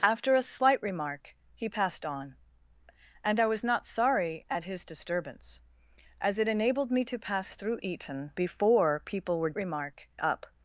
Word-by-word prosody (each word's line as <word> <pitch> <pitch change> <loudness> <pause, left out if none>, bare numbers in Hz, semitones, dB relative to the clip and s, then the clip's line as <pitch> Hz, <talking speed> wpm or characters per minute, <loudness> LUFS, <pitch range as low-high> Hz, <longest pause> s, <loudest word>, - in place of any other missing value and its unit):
After 225 +6 +5
a 260 - +6
slight 265 +1 +5
remark 150 -8 -5 0.2
he 225 - -5
passed 195 -6 0
on; 140 -2 -7 0.9
and 210 +2 +2
I 230 - +7
was 220 0 +1
not 240 0 +1
sorry 205 -10 +2
at 170 - -2
his 185 0 -2
disturbance, 140 - -5 0.6
as 200 +2 0
it 220 - +3
enabled 240 +5 +2
me 255 0 +2
to 245 0 -4
pass 195 -3 -2
through 225 +3 -3
Eton 145 -6 -6
before 180 -4 +3
people 180 -3 -3
were 160 -1 0
remark 150 -8 -5
up. - - -1
195 Hz, 160 wpm, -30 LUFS, 160-225 Hz, 0.9 s, I